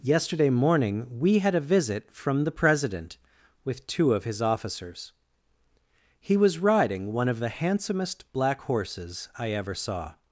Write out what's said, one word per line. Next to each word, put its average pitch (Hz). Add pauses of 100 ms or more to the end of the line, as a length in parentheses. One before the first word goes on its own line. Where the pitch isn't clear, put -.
Yesterday 151
morning 123 (140)
we 202
had 190
a 175
visit 139
from 139
the 151
president, 135 (460)
with 127
two 139
of 98
his 104
officers. 107 (1080)
He -
was 196
riding 120
one 123
of 113
the 113
handsomest 185
black 135
horses 90 (120)
I 117
ever 98
saw. 87 (200)